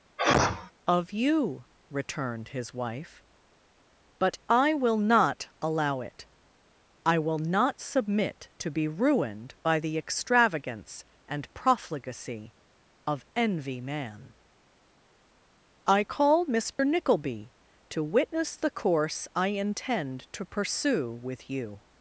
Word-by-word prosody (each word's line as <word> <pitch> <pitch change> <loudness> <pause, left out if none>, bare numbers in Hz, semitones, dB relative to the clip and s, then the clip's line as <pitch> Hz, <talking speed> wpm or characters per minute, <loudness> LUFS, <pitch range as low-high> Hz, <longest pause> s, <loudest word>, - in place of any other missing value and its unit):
'Of 175 +2 +2
you,' 245 - +1 0.3
returned 130 -5 -5
his 125 -3 -7
wife. 125 +5 -8 0.9
'But 185 -1 +1
I 265 +6 +6
will 240 -7 +2
not 220 +2 +4
allow 155 -4 0
it. 120 - -12 0.8
I 165 0 +5
will 160 0 -1
not 195 - +1
submit 210 -7 -1
to 170 - -4
be 155 0 -1
ruined 155 - 0
by 160 -1 +3
the 160 0 -3
extravagance 155 - +1 0.2
and 145 0 -7
profligacy 125 - -2 0.5
of 150 -4 -2
envy 160 - -1
man. 130 -4 -8 1.5
I 195 +1 +6
call 290 - +4
Mister 240 +2 0
Nickleby 145 - +1 0.4
to 160 - -2
witness 320 - 0
the 310 - 0
course 160 - 0
I 185 +1 +3
intend 200 - -3
to 200 - -7
pursue 205 - 0
with 125 +1 -10
you. 115 -7 -7
160 Hz, 110 wpm, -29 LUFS, -, 1.5 s, I